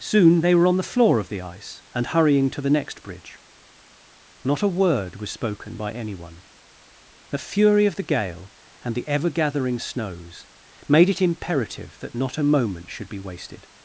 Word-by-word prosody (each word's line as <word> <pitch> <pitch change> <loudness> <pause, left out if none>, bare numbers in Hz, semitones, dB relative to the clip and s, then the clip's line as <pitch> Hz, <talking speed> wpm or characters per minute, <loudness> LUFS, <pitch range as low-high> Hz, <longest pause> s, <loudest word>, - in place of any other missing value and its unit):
Soon 175 -5 +6
they 175 +1 +4
were 175 0 +6
on 180 0 +4
the 185 - -1
floor 235 - +3
of 100 - -7
the 100 -3 -7
ice 90 +3 -13
and 120 -1 -2
hurrying 145 -5 +3
to 145 - -8
the 140 - -1
next 150 0 -1
bridge. - - -15 1.0
Not 145 +6 -1
a - - +3
word 165 - 0
was 105 - -6
spoken 105 -3 -7
by 105 -1 -6
anyone. 90 -7 -10 0.9
The 140 - -4
fury 210 +3 +4
of 195 - -5
the 195 - -5
gale 95 - -4 0.3
and 120 -2 -4
the 125 +5 -6
ever 145 +4 0
gathering 145 -6 -1
snows 90 -9 -8 0.4
made 160 +5 +7
it 195 -1 0
imperative 165 - -2
that - - -11
not 130 +1 -3
a 155 - -2
moment 115 - 0
should - - -10
be 100 - -9
wasted. 95 -2 -13
135 Hz, 180 wpm, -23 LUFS, 105-170 Hz, 1.0 s, made